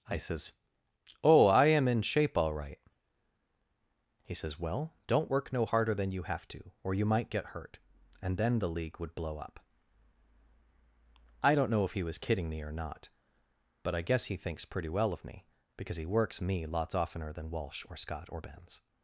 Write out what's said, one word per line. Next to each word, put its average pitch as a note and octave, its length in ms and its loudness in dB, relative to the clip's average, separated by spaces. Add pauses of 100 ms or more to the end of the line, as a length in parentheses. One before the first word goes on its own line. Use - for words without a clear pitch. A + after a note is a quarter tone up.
I F2+ 100 -2
says - 360 -6 (680)
Oh C#3+ 240 10
I A#2 200 8
am D3+ 200 4
in A#2+ 140 4
shape D3+ 360 2
all D#2+ 160 2
right. D2 260 -8 (1400)
He - 100 -8
says D#2 260 -6
Well F#2+ 340 -4 (140)
don't C#3 220 2
work C3+ 220 -2
no A#2+ 140 0
harder A2+ 300 2
than G2 180 0
you F#2 120 -4
have E2+ 260 -6
to - 220 -14 (120)
or F#2+ 100 0
you G#2 120 2
might G#2+ 240 2
get - 180 -4
hurt - 320 -12 (420)
and F#2 160 -2
then A#2 220 2
the F#2 100 0
league E2 300 -6
would E2 160 -6
blow D#2 220 -4
up. - 260 -14 (1800)
I C#3+ 140 6
don't C3 140 2
know G#2+ 140 4
if F#2 100 -2
he F#2+ 100 -2
was E2 140 -4
kidding F#2 320 0
me D#2 120 -6
or D2+ 100 -8
not D#2 380 -8 (720)
but F2 120 -2
I F2 80 0
guess B2 240 2
he G2 100 -4
thinks E2 300 -6
pretty E2 240 -6
well G2 240 0
of - 100 -10
me - 220 -14 (300)
because F2 200 -8
he D#2+ 100 -6
works G#2+ 360 -2
me F2 240 -2
lots D#2+ 280 -2
oftener E2 380 -2
than D#2+ 180 -8
Walsh D2+ 400 -8
or - 60 -14
Scott D#2 340 -10
or D#2 120 -8
Benz. - 400 -14 (220)